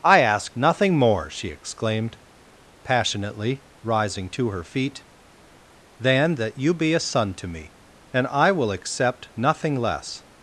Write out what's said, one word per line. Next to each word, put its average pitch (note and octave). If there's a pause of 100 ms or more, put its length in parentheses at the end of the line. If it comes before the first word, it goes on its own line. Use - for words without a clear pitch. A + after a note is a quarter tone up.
"I F3+
ask G#2+
nothing E3
more," G#2
she -
exclaimed, A2 (640)
passionately, G#2+ (180)
rising G#2+
to B2
her F#2+
feet, C3+ (960)
"than C3
that A2
you C#3
be D#3+
a D#3+
son G#2+
to -
me, D#2+ (360)
and B2+
I C#3+
will C3+
accept -
nothing D3
less." G#2+ (200)